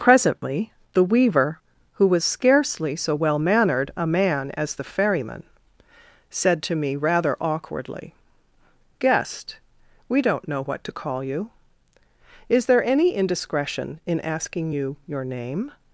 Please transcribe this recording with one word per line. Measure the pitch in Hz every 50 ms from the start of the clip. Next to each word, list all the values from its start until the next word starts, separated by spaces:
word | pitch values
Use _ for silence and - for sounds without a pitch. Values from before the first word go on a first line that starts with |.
Presently | - 254 254 254 - 165 - _ - 131 135 151 220 - _ _ _ _ _
the | 185 185
weaver, | 180 220 247 254 233 160 143 131 151 160 - _ _ _ _ _ _ _
who | - 202
was | 190 180 170 170
scarcely | - - - - 254 269 294 277 - - - 160 147 143
so | 170 - - 151
well | 147 160 156 151
mannered | 147 151 175 202 233 226 175 131 127 139 139 -
a | - 170
man | 160 160 180 196 185 151 139 135 139 -
as | - 151 147 -
the | - 135
ferryman, | - - - 202 214 196 151 117 - 58 - - _ _ _ _ _ _ _ _ _ _ _ _ _ _ _ _ _
said | - - - 190 175 156 -
to | - 170
me | 156 147 139 139
rather | 143 147 156 170 170 160 147 - _
awkwardly: | - 160 156 156 - - 151 143 - - - - - 165 _ _ _ _ _ _ _ _ _ _ _ _ _ _ _ _ _
"Guest, | _ - 262 233 139 - - - - - - - - _ _ _ _ _ _ _ _ _ _
we | 247 277 247
don't | 233 160 - -
know | - 147 139 139
what | 143 - - _
to | -
call | - - - 151 127 131 135
you: | 135 135 160 214 233 _ _ _ _ _ _ _ _ _ _ _ _ _ _ _ - - - - -
is | - 254 240
there | - 247 240 -
any | 233 262 285 330 359 -
indiscretion | 202 190 185 180 - - - - 147 143 - - - 131 139 147 156 _
in | - 170 160
asking | - 160 156 156 - - - 175 160 160
you | 147 143 139 135 143 _ _
your | - 147 135 131
name?" | 131 127 123 120 123 139 180 247 294 - _ _ _